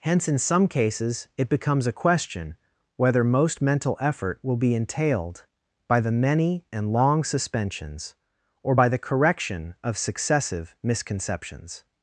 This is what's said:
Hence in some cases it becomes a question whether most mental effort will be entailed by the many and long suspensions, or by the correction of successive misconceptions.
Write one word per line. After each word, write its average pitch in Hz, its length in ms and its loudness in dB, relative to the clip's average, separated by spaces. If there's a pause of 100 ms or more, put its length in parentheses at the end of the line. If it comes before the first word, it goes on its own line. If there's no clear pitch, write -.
Hence 170 260 0
in 143 120 2
some 185 280 2
cases 117 600 -2 (100)
it 131 120 0
becomes 139 360 0
a 120 80 0
question 90 600 -2 (420)
whether 123 260 4
most 131 380 2
mental 139 380 0
effort 127 420 -2
will 127 160 -2
be 120 180 2
entailed 113 720 -2 (420)
by 120 120 4
the 113 120 0
many 156 600 0
and 107 200 -4
long 139 320 2
suspensions, 98 920 -6 (480)
or 135 120 2
by 127 160 6
the 123 100 0
correction 110 840 -2
of 110 140 -4
successive 104 840 -4
misconceptions. 95 1000 -6 (200)